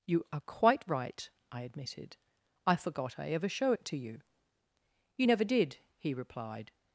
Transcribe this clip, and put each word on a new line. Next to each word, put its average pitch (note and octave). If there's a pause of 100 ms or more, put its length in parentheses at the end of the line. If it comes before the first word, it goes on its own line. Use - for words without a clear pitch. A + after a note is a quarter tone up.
"You E3+
are D3+
quite -
right," C3 (220)
I B2
admitted. - (480)
"I F3+
forgot C#3
I C#3+
ever E3
show C4
it -
to D#3+
you." A2+ (960)
"You B3
never A#3
did," G#3 (200)
he D3
replied. A2 (220)